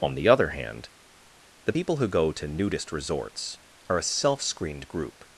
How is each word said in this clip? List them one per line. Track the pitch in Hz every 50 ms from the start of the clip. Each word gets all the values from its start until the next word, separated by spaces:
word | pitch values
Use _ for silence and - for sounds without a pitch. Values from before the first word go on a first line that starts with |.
| -
On | 71 65
the | 67 76
other | 107 131 135 98 76
hand, | - 73 62 55 55 57 - - - - - - - - - - - - - - - - -
the | -
people | 113 156 180 - 170
who | 139 135
go | 101 92 87 80 78
to | 76 - 78
nudist | 73 73 80 101 101 95 78 - -
resorts | 85 76 71 - 78 71 55 50 - - - - - - - - - - - -
are | 92 85
a |
self | - - - - - 143 139 135
screened | - - - - 95 78 73 71 67
group. | - - 87 73 - - - - - -